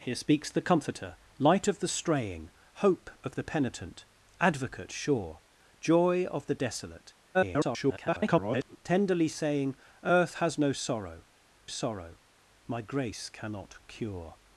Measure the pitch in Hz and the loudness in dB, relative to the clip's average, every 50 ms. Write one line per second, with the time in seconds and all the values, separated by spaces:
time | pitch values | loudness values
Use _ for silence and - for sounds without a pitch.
0 | - 127 120 - - - - 147 - - - 165 - - 180 156 - - 123 - | -4 -4 -6 -2 4 4 4 4 4 -2 -4 -2 2 4 2 2 2 -2 -8 -8
1 | 98 92 - - - - - - 127 151 180 202 - 208 190 - - - - - | -12 -12 -14 -16 -20 -20 -4 4 6 6 6 6 4 0 0 0 -4 -4 -4 -4
2 | - 175 156 139 117 101 90 80 80 - _ - - - _ - - 202 180 - | 0 0 0 0 0 -4 -6 -8 -12 -14 _ -20 -20 -20 _ 2 4 4 4 4
3 | - - - - - 131 - - - - - 160 135 120 - - 92 82 - - | -2 -20 -20 -10 -10 -8 -6 -6 -8 -4 0 0 0 0 -2 -6 -12 -12 -12 -16
4 | - _ _ _ _ _ _ - 160 185 156 131 131 113 - - 90 - - - | -20 _ _ _ _ _ _ 2 2 2 2 2 -6 -6 -6 -10 -12 -10 -10 -4
5 | - 147 143 117 95 80 78 - _ _ _ _ _ _ _ _ - 156 160 170 | 0 2 2 2 0 -6 -10 -14 _ _ _ _ _ _ _ _ 2 4 6 6
6 | 175 180 180 180 180 - - 143 - - 147 - 139 113 - - - 87 82 82 | 6 4 2 2 -2 -2 -4 -6 -4 -4 -2 -2 -2 -4 -4 -8 -10 -12 -14 -16
7 | _ - - _ _ _ - 185 185 92 87 143 156 139 117 - - 139 - - | _ -20 -20 _ _ _ 2 2 2 4 2 0 2 2 0 2 0 0 0 0
8 | - - 170 - 220 - - 170 190 104 123 240 - - - - _ - 175 190 | -2 -2 0 0 2 2 2 2 2 2 -2 -2 -2 -4 -14 -16 _ 0 2 2
9 | 202 185 185 170 160 156 - - 170 147 147 143 139 135 131 - - - - - | 4 2 2 2 2 0 0 -2 -2 -2 0 0 -2 -2 -4 -6 -16 -20 -20 -8
10 | - 180 175 180 175 - - - 170 165 139 - 147 139 131 - - - 131 110 | 0 4 4 4 4 2 0 -2 -2 0 2 2 2 2 2 0 -2 -4 -4 -4
11 | 98 85 82 82 - _ _ _ _ _ _ _ _ - - - - 123 110 95 | -4 -8 -12 -16 -20 _ _ _ _ _ _ _ _ -12 -8 -4 -4 -4 -4 -6
12 | 85 82 87 - _ _ _ _ _ _ _ _ _ - 120 117 110 - 131 139 | -10 -12 -16 -20 _ _ _ _ _ _ _ _ _ -6 -6 -6 -6 -4 -4 -4
13 | 131 110 95 - - - - - - 107 104 98 92 - - - - - - - | -4 -4 -6 -8 -12 -14 -12 -12 -10 -8 -8 -10 -12 -14 -18 -20 -20 -20 -10 -8
14 | 120 107 98 90 82 76 - - _ _ _ | -8 -6 -6 -8 -10 -12 -16 -20 _ _ _